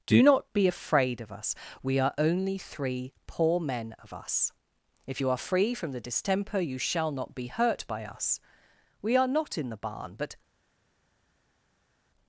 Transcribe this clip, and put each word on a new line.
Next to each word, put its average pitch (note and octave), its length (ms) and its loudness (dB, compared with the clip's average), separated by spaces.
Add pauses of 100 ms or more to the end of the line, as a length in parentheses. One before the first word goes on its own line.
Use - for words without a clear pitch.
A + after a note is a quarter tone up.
Do A3 180 8
not C#4 300 6
be G3+ 140 4
afraid C3 560 2
of G#2 100 -12
us; G2+ 240 -8 (280)
we C3+ 160 2
are C3 180 4
only F#3 400 2
three B2+ 540 -6 (160)
poor E3 320 2
men A#2+ 420 -4
of - 120 -14
us. - 400 -6 (520)
If C3 160 -4
you C3 120 2
are B2+ 60 2
free G3 360 0
from D3+ 200 -6
the B2 80 -6
distemper G3 580 -2
you C3+ 200 -2
shall D#3+ 320 -2
not C3+ 240 -6
be B2 120 -6
hurt A#3 400 0
by A2 180 -6
us. - 340 -6 (640)
We A#3 160 2
are B3+ 100 4
not D4 300 -2
in C3+ 120 -4
the A2 80 -6
barn, A2 400 -8
but D3 200 -6 (1900)